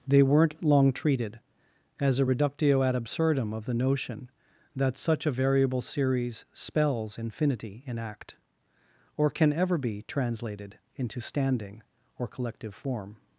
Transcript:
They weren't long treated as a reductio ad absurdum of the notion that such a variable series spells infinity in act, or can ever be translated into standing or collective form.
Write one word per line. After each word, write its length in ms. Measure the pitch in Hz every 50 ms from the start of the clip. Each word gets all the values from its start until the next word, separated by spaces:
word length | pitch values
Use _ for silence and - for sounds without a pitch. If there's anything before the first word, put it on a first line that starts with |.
| _
They 160 | 131 139 139 139
weren't 400 | 131 143 151 165 156 - _ 185
long 280 | 151 143 143 135 135
treated 480 | 127 - - 156 139 117 117 104 - - _ _ _ _ _ _ _ _ _ _ _ -
as 200 | 143 139 127 127
a 60 | 139
reductio 580 | 127 131 120 147 139 - - 156 143 139 135 131
ad 120 | 131 123
absurdum 580 | 123 117 - - - 160 160 156 135 117 104 107
of 120 | 110 110
the 80 | 123 120
notion 560 | 117 127 135 139 135 - - 113 104 123 - _ _ _ _ _ _ _ _ _
that 220 | 123 135 131 127
such 280 | - - - 160 156 -
a 60 | 160
variable 500 | 127 123 131 135 135 135 135 131 131 127
series 640 | 123 - - 147 135 131 131 123 123 123 113 - - _ _
spells 640 | - - - _ 156 151 147 131 117 110 107 -
infinity 680 | - 113 113 - - 156 143 131 110 - 104 98 117 -
in 140 | 135 120 113
act, 360 | 113 107 104 _ - - - _ _ _ _ _ _ _ _ _ _ _ _ _ _ _ _
or 120 | - 151 147
can 220 | - - 160 147
ever 260 | 143 160 185 180 180
be 260 | 151 127 117 104 101 -
translated 720 | - - 143 127 120 117 107 120 110 104 101 101 101 - _ _ _ _
into 240 | - 127 117 - 127
standing 640 | - - - 147 135 135 131 113 107 98 101 107 - _ _ _ _ _ _
or 100 | - 127
collective 460 | 110 - - 123 117 - _ - 107 98
form. 440 | - - 139 127 110 95 101 107 _ _ _ _